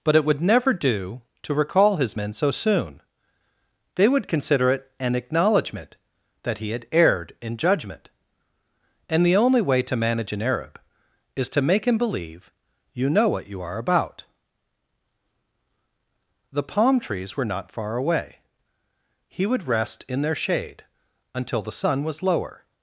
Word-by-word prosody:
But 155 -1 +3
it 155 -1 +6
would 150 -1 +1
never 245 +8 +4
do 120 - -2 0.2
to 150 - -3
recall 190 +7 +4
his 130 -7 -1
men 105 -1 -5
so 140 +6 +1
soon. 185 - 0 0.9
They 195 +4 +6
would 270 -3 +1
consider 140 -5 +2
it 135 0 -4
an 125 -1 -1
acknowledgment 165 - 0 0.5
that 110 -4 -3
he 110 -1 -5
had 115 +1 -6
erred 95 - +3
in 115 0 -6
judgment, - - -1 1.0
and 160 +2 +3
the 175 +1 +5
only 245 +4 +5
way 130 -9 +2
to 130 0 -2
manage 115 -2 -1
an 105 0 -5
Arab 125 +2 -3 0.6
is 130 - -2
to 145 - +1
make 180 - +2
him 240 -2 +3
believe 90 - -5 0.4
you 130 +2 -1
know 215 +9 +4
what 205 - -2
you 100 -2 -9
are 90 +3 -7
about. 170 +10 -1 2.3
The 145 +1 -2
palm 235 - +3
trees 95 - -6
were 135 - -1
not 95 -3 -6
far 110 +1 -5
away. 160 +6 -2 0.9
He 190 - -3
would 225 - -2
rest 110 -2 -1
in 130 +1 -3
their 155 +2 0
shade - - -3 0.5
until 125 -2 -3
the - - -8
sun 140 0 0
was 155 +2 -5
lower. 185 -3 -1
135 Hz, 160 wpm, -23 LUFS, 115-180 Hz, 2.3 s, it